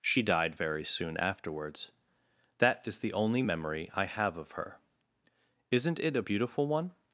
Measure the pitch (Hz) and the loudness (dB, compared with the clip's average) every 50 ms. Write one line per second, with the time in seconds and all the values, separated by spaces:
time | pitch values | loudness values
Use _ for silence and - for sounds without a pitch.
0 | - - - 131 110 107 90 82 82 82 78 - 85 78 78 78 76 - - - | 0 4 2 4 4 4 4 4 4 2 0 -2 -2 -2 -2 -4 -4 -6 -4 -4
1 | 87 82 80 82 85 92 95 - - 85 78 78 76 76 73 - - - _ _ | -4 -4 -2 0 0 0 -2 -4 -6 -6 -6 -6 -6 -8 -10 -12 -16 -16 _ _
2 | _ _ _ _ _ _ _ _ _ _ _ _ 120 123 120 - - 110 104 - | _ _ _ _ _ _ _ _ _ _ _ _ 4 4 4 2 -6 -8 -6 -4
3 | - 107 - 101 110 110 117 127 131 104 85 82 78 78 78 80 85 - - 98 | -4 -2 0 2 2 2 2 2 2 2 0 0 -2 -2 -2 -4 -6 -4 -2 -4
4 | 98 92 - 107 107 98 82 82 76 - - - - - - - _ _ _ _ | -4 -2 0 0 0 0 0 -4 -12 -10 -8 -8 -8 -8 -10 -18 _ _ _ _
5 | _ _ _ _ _ _ _ _ _ _ _ _ _ _ 127 123 127 165 165 - | _ _ _ _ _ _ _ _ _ _ _ _ _ _ 0 2 2 2 0 0
6 | - 160 139 123 101 - 101 101 120 123 - - 143 147 151 156 170 180 - _ | 0 0 0 0 0 0 0 0 0 0 0 -2 0 2 0 -2 -2 -4 -10 _
7 | _ _ | _ _